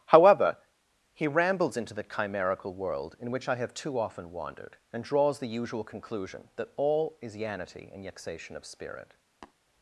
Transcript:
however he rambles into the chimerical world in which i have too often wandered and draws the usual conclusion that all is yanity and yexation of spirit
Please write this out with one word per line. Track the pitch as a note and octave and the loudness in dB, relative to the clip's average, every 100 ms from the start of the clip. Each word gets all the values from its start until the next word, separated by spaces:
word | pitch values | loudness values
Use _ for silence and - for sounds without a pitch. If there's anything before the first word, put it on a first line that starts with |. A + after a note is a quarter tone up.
| - | 10
however | D#3+ F#3 F#3 F2 - _ _ _ _ _ | 10 12 8 6 2 _ _ _ _ _
he | - D3+ | -4 0
rambles | D3 F3 F#3+ D#3+ A#2 | 2 2 2 0 0
into | G#2 | -6
the | G#2+ | -8
chimerical | - - G#2 G2+ F#2 F#2+ G2+ | -6 -4 -2 0 0 0 -4
world | F#2 F#2+ C#2+ D2+ - | -6 -4 -4 -6 -10
in | A#2+ | -6
which | C3 C3+ | -6 -4
i | |
have | B2 A2+ | -4 -4
too | - D#3+ B2 | -6 -6 -4
often | G#2 - E2+ | -4 -6 -12
wandered | E2+ D2 - - - _ | -10 -10 -10 -18 -20 _
and | A#2 | -10
draws | A#2 C#3+ D3 C#3 | -2 2 2 0
the | A#2+ | -6
usual | A#2 A#2 A#2 | -6 -4 -6
conclusion | G#2+ G#2+ - A2 F#2+ - - | -8 -12 -8 -8 -8 -12 -14
that | - - - | -10 -8 -2
all | C#3+ D3+ D#3+ - | 0 0 -2 -6
is | A#2 | -14
yanity | G#2 A2 G2 F2 - - | -8 -6 -6 -8 -12 -14
and | F#2+ | -12
yexation | F#2+ - - E2 - | -14 -12 -10 -10 -12
of | D2+ | -14
spirit | - - D#2 - - _ _ _ - _ _ _ | -14 -14 -12 -12 -16 _ _ _ -20 _ _ _